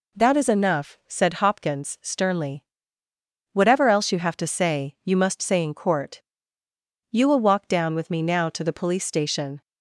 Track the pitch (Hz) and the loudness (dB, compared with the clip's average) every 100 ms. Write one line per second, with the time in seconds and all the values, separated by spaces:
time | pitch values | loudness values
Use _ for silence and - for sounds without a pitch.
0 | _ 196 233 285 254 208 196 156 143 - | _ 0 2 4 2 2 2 0 -4 -18
1 | _ - 180 165 202 - - 139 143 - | _ 0 0 2 0 0 -4 -4 -8 -12
2 | - - 185 180 143 143 _ _ _ _ | -10 -4 -2 -2 -4 -8 _ _ _ _
3 | _ _ _ _ _ 196 196 269 262 208 | _ _ _ _ _ 2 4 4 4 2
4 | - 180 170 - 165 - 175 147 139 _ | 0 -2 -2 -4 -6 -2 -2 -2 -6 _
5 | - 185 190 - - 185 156 147 190 151 | -2 2 2 -2 -2 0 0 -4 -2 -2
6 | 135 - _ _ _ _ _ _ _ _ | -4 -16 _ _ _ _ _ _ _ _
7 | _ 220 277 285 214 196 _ 180 160 160 | _ 0 2 4 4 2 _ -2 0 -4
8 | 160 165 165 175 165 - 160 - 175 185 | -4 -2 0 0 -2 -2 -6 -4 -4 -4
9 | - 160 151 - 143 143 _ _ | -2 -4 -2 -4 -6 -10 _ _